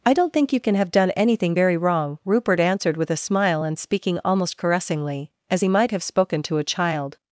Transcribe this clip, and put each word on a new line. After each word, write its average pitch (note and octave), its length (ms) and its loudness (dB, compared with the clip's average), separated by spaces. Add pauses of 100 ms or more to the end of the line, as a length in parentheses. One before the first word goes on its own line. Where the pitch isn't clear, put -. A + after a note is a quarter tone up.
"I B3+ 100 4
don't E4+ 200 2
think D4 180 2
you B3+ 80 0
can G#3 160 0
have G3 160 0
done F#3+ 200 2
anything G#3 440 0
very F3+ 240 2
wrong," E3 480 -2
Rupert F#3+ 360 2
answered F3 360 0
with D#3+ 140 -2
a D#3+ 60 0
smile, F#3 480 0
and D#3 160 -4
speaking F#3+ 440 -2
almost F#3 340 0
caressingly, D3+ 760 -2 (180)
as F3+ 140 0
he F#3+ 60 2
might G#3+ 240 2
have F#3 120 -4
spoken F3 400 0
to D#3 140 -4
a D3 60 -2
child. D#3 540 -4 (160)